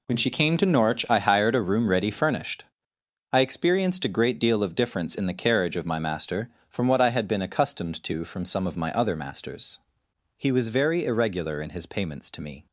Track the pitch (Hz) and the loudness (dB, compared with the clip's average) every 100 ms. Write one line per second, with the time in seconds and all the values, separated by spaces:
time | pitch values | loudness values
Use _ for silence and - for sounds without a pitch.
0 | - 120 131 - 151 165 190 143 110 117 | -2 0 0 2 2 4 4 6 4 2
1 | - 110 104 101 107 127 90 107 113 92 | 2 2 4 4 4 2 2 2 4 2
2 | 101 - 156 98 - - - _ _ _ | 2 0 0 0 -6 -12 -14 _ _ _
3 | _ _ _ 131 131 - 170 185 185 180 | _ _ _ 2 2 2 2 2 0 0
4 | 113 98 117 113 117 110 98 82 117 - | -2 2 0 2 2 2 0 0 0 -2
5 | 85 - 92 90 120 113 87 87 82 80 | -4 -2 -2 0 2 2 2 -2 -2 -2
6 | 80 78 - 92 117 _ _ - 127 127 | -2 -4 -4 -4 -6 _ _ -2 0 4
7 | 123 120 104 104 92 - 143 - 87 80 | 2 2 -2 -2 -2 0 0 -2 -6 -6
8 | - 80 85 95 90 98 90 80 80 - | -6 -6 -6 -6 -2 -2 -2 -4 -4 -2
9 | 113 80 69 - - 69 - - _ _ | -2 -2 -6 -10 -12 -10 -10 -10 _ _
10 | _ _ _ _ 139 127 113 120 147 170 | _ _ _ _ 0 0 0 0 2 0
11 | 147 113 113 90 78 73 80 90 - - | 0 0 0 0 -4 -4 -6 -8 -6 -4
12 | 90 69 - - 76 69 _ | -6 -6 -10 -10 -12 -12 _